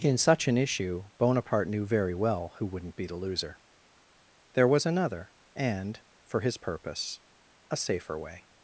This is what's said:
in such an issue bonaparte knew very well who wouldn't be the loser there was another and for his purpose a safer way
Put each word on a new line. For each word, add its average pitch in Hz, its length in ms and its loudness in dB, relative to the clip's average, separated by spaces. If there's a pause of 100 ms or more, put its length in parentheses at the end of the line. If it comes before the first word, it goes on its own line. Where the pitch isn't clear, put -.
in 139 160 4
such - 300 4
an 123 100 4
issue 95 480 -2 (140)
bonaparte 120 480 2
knew 104 180 -2
very 101 300 0
well 92 420 -2
who 117 80 -2
wouldn't 90 300 -8
be 95 100 -6
the 85 120 -8
loser 87 440 -6 (920)
there 127 120 6
was 143 200 4
another 160 480 -2 (200)
and 104 460 -2 (240)
for - 160 -2
his 120 160 -2
purpose - 640 -8 (500)
a 156 60 -4
safer 87 420 -4
way 78 280 -12 (180)